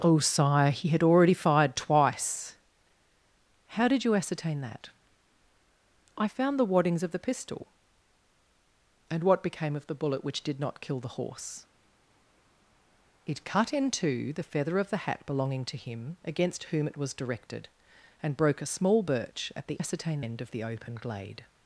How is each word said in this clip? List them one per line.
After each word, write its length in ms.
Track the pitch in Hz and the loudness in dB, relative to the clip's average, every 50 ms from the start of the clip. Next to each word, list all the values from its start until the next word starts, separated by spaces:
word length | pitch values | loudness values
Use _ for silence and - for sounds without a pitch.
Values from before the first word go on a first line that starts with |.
| - | 8
"Oh, 140 | 170 160 | 6 6
sire, 540 | 151 139 - - - 143 143 143 143 143 143 | 6 4 2 4 4 4 4 6 6 4 4
he 180 | 139 - - 147 | 2 0 0 0
had 140 | 156 175 170 | 2 4 6
already 320 | 165 165 175 175 170 185 | 6 8 8 8 6 6
fired 400 | - - 165 147 151 151 135 - | 4 4 4 6 6 4 4 2
twice." 800 | - - - 151 151 143 131 113 - - - - - - - - _ _ _ _ _ _ _ _ _ _ _ _ _ _ _ _ _ _ _ _ _ _ _ - | -6 0 4 6 6 6 4 2 -2 -6 -6 -6 -8 -10 -14 -16 _ _ _ _ _ _ _ _ _ _ _ _ _ _ _ _ _ _ _ _ _ _ _ 0
"How 100 | 208 240 | 2 4
did 160 | 247 269 254 - | 4 4 2 4
you 120 | 233 214 | 2 2
ascertain 460 | 202 156 - 180 - - 165 151 143 | 2 2 -2 -6 -4 -4 -4 -4 -4
that?" 280 | 135 113 107 - - - _ _ _ _ _ _ _ _ _ _ _ _ _ _ _ _ _ _ _ _ _ _ _ _ _ | -6 -8 -10 -14 -18 -20 _ _ _ _ _ _ _ _ _ _ _ _ _ _ _ _ _ _ _ _ _ _ _ _ _
"I 100 | - 214 | -4 -4
found 320 | 208 - - 254 277 285 269 | -2 0 -2 -2 0 2 0
the 60 | 254 | 0
waddings 380 | 190 185 180 170 180 170 165 185 | 4 4 4 4 4 0 0 -2
of 80 | 170 | -4
the 100 | - 180 | -6 -4
pistol." 460 | - - 254 - - - - - - _ _ _ _ _ _ _ _ _ _ _ _ _ _ _ _ _ _ _ _ _ _ _ _ _ _ _ _ _ | -4 -4 -4 -4 -6 -10 -10 -12 -12 _ _ _ _ _ _ _ _ _ _ _ _ _ _ _ _ _ _ _ _ _ _ _ _ _ _ _ _ _
"And 120 | 160 165 165 | -4 0 4
what 200 | 190 185 180 - | 4 4 4 2
became 320 | 175 - - 160 151 147 | -6 -4 -4 -4 -4 -4
of 100 | 147 - | -6 -6
the 80 | - 160 | -8 -6
bullet 300 | 135 160 147 135 131 - | -2 -2 -2 -2 -2 -4
which 180 | 143 131 - | -6 -6 -4
did 180 | - 151 143 135 | -4 -6 -4 -4
not 220 | 147 131 - - | -4 -6 -6 -8
kill 200 | - - 143 127 | -8 -6 -6 -6
the 200 | 120 123 - - | -6 -8 -6 -6
horse?" 460 | 120 113 120 - - - - - - _ _ _ _ _ _ _ _ _ _ _ _ _ _ _ _ _ _ _ _ _ _ _ _ _ _ _ _ _ _ _ _ | -6 -6 -8 -12 -12 -12 -14 -14 -18 _ _ _ _ _ _ _ _ _ _ _ _ _ _ _ _ _ _ _ _ _ _ _ _ _ _ _ _ _ _ _ _
"It 180 | - 147 - _ | -8 -8 -8 _
cut 280 | - - 190 226 - - | 0 2 2 2 2 0
in 180 | 285 269 269 | 0 0 0
two 420 | - - - 151 127 117 117 123 156 | -2 0 0 0 0 0 -4 -6 -6
the 160 | - - - | -8 -10 -4
feather 300 | - 151 143 160 170 190 | -2 -2 -2 0 0 -2
of 100 | 202 - | -2 -2
the 160 | - 175 - | -4 -4 -2
hat 180 | - - - - | -4 -6 -6 -6
belonging 380 | - 143 135 135 135 135 131 123 | -4 -2 -2 0 0 -2 -4 -6
to 120 | - - | -8 -10
him 400 | 123 - 127 117 117 113 139 170 _ - | -10 -10 -10 -10 -8 -10 -12 -12 _ -10
against 480 | 170 151 - 175 180 - - - - - | -6 -2 0 -2 -2 -2 -8 -8 -4 -2
whom 140 | 156 147 | -2 -2
it 100 | 151 - | -2 -4
was 160 | 143 143 131 - | -6 -6 -6 -6
directed, 560 | - 135 120 123 107 - - 120 113 107 - _ _ _ _ - - - - _ _ - | -6 -4 -4 -4 -6 -6 -12 -12 -12 -12 -14 _ _ _ _ -20 -20 -20 -20 _ _ -6
and 120 | 151 139 | -6 0
broke 280 | - 160 147 139 - 147 | 2 2 2 2 0 -4
a 100 | - - | -8 -4
small 300 | - 185 185 214 226 196 | 0 2 4 4 4 2
birch 500 | 160 139 117 98 - _ - - - - | 2 0 -2 -2 -6 _ -10 -10 -8 -8
at 120 | - - | -10 -8
the 120 | - 151 | -8 -6
ascertain 460 | - 170 - - 170 - 165 156 147 | -6 -4 -6 -6 -6 -4 -4 -4 -4
end 220 | 139 113 117 113 | -4 -6 -6 -8
of 100 | 123 - | -10 -8
the 100 | - 113 | -6 -6
open 340 | 110 113 117 113 - - 117 | -6 -6 -6 -8 -10 -12 -12
glade." 500 | 117 - 120 107 98 98 104 104 - - _ _ _ _ | -8 -8 -8 -8 -8 -10 -12 -14 -16 -18 _ _ _ _